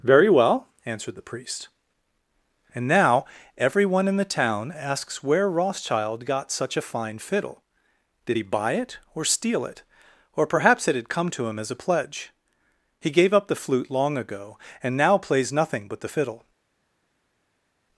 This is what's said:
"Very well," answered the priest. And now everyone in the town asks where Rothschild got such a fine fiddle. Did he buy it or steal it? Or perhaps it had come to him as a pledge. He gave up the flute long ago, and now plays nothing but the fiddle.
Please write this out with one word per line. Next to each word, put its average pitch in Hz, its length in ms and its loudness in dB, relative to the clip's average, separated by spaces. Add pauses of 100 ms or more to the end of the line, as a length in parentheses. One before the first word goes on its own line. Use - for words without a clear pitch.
"Very 143 280 6
well," 156 380 4 (140)
answered 113 320 -8
the 95 60 -16
priest. - 460 -12 (1040)
And 123 140 -6
now 143 380 4 (320)
everyone 185 500 2
in 196 100 0
the 196 80 0
town 120 460 -2
asks 139 540 -8
where 180 260 2
Rothschild 123 760 -2
got 135 280 -4
such - 240 -4
a 151 60 -2
fine 110 360 -8
fiddle. - 440 -6 (640)
Did 117 120 0
he 113 60 2
buy 107 320 -2
it 240 240 -4 (160)
or 160 100 -8
steal 196 400 -2
it? - 200 -12 (520)
Or 156 100 2
perhaps 170 420 4
it 147 80 2
had 117 120 -6
come 170 220 -2
to 123 180 -4
him 107 100 -6
as 107 140 -8
a - 40 -6
pledge. - 560 -4 (680)
He 165 100 -4
gave 175 240 4
up 202 140 2
the - 80 0
flute 131 360 -2
long 139 260 -2
ago, 104 400 -12 (240)
and 127 160 -2
now 175 200 4
plays 131 340 0
nothing 139 360 -2
but 107 140 -10
the 110 80 -8
fiddle. 120 380 -6 (1500)